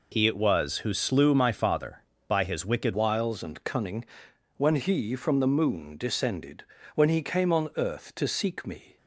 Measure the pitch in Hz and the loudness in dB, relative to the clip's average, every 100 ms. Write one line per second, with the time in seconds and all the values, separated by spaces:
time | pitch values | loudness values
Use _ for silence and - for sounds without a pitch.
0 | _ 117 107 101 104 90 73 - 110 95 | _ 2 2 4 4 4 2 -2 -4 -2
1 | - 131 147 135 123 110 104 80 64 - | 0 4 4 4 2 0 0 0 -4 -14
2 | _ _ _ 98 92 82 92 117 120 98 | _ _ _ 0 0 -4 -2 -2 0 0
3 | 110 110 117 107 - - - 127 98 107 | 0 2 -2 -4 -8 -8 -4 -4 -2 -6
4 | - - - _ _ - 143 151 185 180 | -8 -18 -20 _ _ 0 2 2 0 0
5 | 104 127 - 139 131 143 156 87 76 76 | -2 -2 0 2 2 2 0 -2 -10 -6
6 | 123 - 127 90 71 - - - - - | -4 -2 -2 -4 -10 -16 -20 -20 -8 2
7 | 151 165 - 185 180 165 156 - 107 76 | 4 4 0 0 2 2 0 -2 -2 -4
8 | - - 131 - 196 - 117 78 - _ | -12 -4 -4 0 -4 -4 -8 -10 -14 _